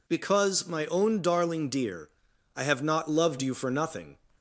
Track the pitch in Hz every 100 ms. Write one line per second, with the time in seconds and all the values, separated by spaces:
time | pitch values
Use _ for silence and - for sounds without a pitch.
0 | _ 165 - 202 202 190 170 160 151 175
1 | 214 220 170 175 170 160 143 135 117 87
2 | 76 _ _ _ _ - 135 131 151 160
3 | 151 151 170 135 135 123 131 135 160 95
4 | 78 71 _ _